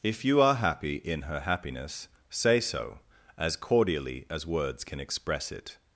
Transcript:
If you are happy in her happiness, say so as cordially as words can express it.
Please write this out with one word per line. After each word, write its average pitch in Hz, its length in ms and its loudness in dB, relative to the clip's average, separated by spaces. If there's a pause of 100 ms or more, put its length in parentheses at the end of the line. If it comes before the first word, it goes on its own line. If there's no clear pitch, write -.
If 110 220 -2
you 139 160 6
are 135 140 6
happy 78 400 0
in 80 280 -4
her 73 180 -4
happiness, 71 640 -4 (200)
say 120 320 4
so 57 420 -6 (360)
as 80 180 -2
cordially 73 760 2
as 80 160 -6
words 73 360 -2
can 71 160 -10
express - 520 -6
it. - 260 -14 (180)